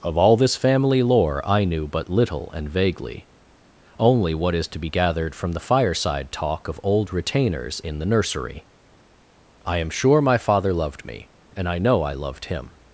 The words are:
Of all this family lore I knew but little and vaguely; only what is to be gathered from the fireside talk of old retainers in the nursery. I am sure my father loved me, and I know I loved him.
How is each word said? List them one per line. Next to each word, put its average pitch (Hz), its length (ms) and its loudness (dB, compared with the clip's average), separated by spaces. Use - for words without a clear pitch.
Of 82 140 -2
all 101 180 8
this 123 200 2
family 135 480 2
lore 92 440 2
I 104 160 2
knew 80 240 0
but 80 220 -4
little 87 440 0
and 78 140 -6
vaguely; 87 600 -2
only 113 360 4
what 85 200 0
is 82 140 0
to - 100 -12
be 82 100 -6
gathered 82 480 0
from 87 200 -6
the 82 120 -8
fireside 85 640 0
talk 78 360 -6
of 80 160 -8
old 101 280 0
retainers 87 680 -2
in 76 220 -8
the 78 60 -4
nursery. 95 600 -2
I 87 120 -2
am 82 120 -2
sure 139 320 4
my 127 160 2
father 98 360 2
loved 80 320 -4
me, - 240 -14
and 90 140 -4
I 87 100 -2
know 104 240 4
I 71 100 -2
loved 69 340 -8
him. 73 260 -8